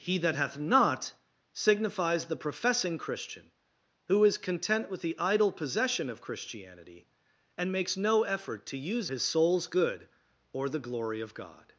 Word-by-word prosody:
He 185 +1 +1
that 165 -2 +1
hath 140 -1 -2
not," 155 - +3 0.4
signifies 205 -6 +2
the 160 - -3
professing 180 +3 0
Christian - - -8 0.6
who 200 +3 +5
is 210 -1 +6
content 185 +5 -1
with 185 - -7
the 165 -1 -3
idle 205 +1 +3
possession 165 - -1
of 120 0 -9
Christianity, 90 -7 -11 0.5
and 180 +1 -2
makes 185 0 0
no 215 +3 +3
effort 195 -2 -5
to 135 - -7
use 190 - -3
his 130 -2 -4
soul's 170 +2 +3
good, 180 -1 -1 0.4
or 135 +1 -3
the 155 - -3
glory 115 -4 -5
of 110 -1 -9
God. - - -14
175 Hz, 160 wpm, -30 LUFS, 140-200 Hz, 0.6 s, is